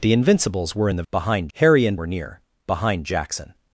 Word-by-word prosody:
The 110 0 +3
Invincibles 105 - +2
were 105 -1 +1
in 95 - -1
the 85 - -5
behind. 100 -8 -2
Harry 155 -6 +6
and 100 -3 -1
Were 85 -1 -8
near, 90 -1 -8 0.3
behind 100 -9 -2
Jackson. - - -5
105 Hz, 195 wpm, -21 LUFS, 90-115 Hz, 0.3 s, Harry